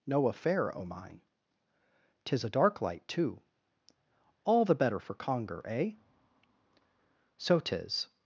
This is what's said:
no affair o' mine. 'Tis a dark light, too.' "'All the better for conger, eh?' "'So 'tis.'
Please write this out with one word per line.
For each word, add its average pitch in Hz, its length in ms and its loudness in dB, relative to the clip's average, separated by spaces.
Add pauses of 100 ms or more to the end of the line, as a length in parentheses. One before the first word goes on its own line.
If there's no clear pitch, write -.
no 139 220 2
affair 156 500 0
o' 98 80 -8
mine. 90 360 -14 (1040)
'Tis 131 180 0
a 117 60 -4
dark 175 320 2
light, 87 260 -4
too.' 113 340 -2 (1000)
"'All 226 220 4
the 180 100 6
better 117 240 2
for - 140 -10
conger, 113 520 -4
eh?' 151 280 -2 (1400)
"'So 175 220 2
'tis.' - 480 -6 (180)